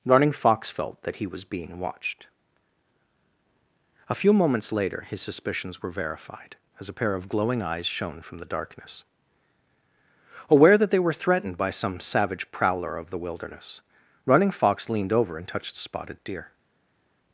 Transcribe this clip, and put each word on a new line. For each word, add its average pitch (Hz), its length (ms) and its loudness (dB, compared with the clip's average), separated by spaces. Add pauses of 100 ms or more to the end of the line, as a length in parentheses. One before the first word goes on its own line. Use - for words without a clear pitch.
Running 135 280 6
Fox - 400 2
felt - 320 -8
that - 140 -6
he 110 100 -6
was 90 180 -10
being 87 340 -10
watched. - 500 -8 (1800)
A 104 60 -2
few 196 180 4
moments 156 400 4
later 95 380 -2
his 104 100 -6
suspicions - 640 -8
were 92 80 -6
verified, 82 680 -10 (240)
as 95 80 -12
a 98 60 -12
pair 107 200 -2
of 92 140 -6
glowing 113 340 0
eyes 85 240 -4
shone 82 360 -6
from 85 180 -16
the 82 60 -12
darkness. - 580 -10 (1400)
Aware 160 300 10
that 202 120 2
they 190 100 4
were 170 120 2
threatened 180 460 -2
by 95 120 0
some 92 300 -4
savage 95 500 -2
prowler 90 460 -2
of 85 140 -10
the 92 80 -6
wilderness, 82 640 -10 (420)
Running 175 260 6
Fox 101 380 0
leaned 104 240 -2
over 104 240 0
and 87 100 -10
touched - 300 -10
Spotted - 480 -10
Deer. 87 280 -10 (840)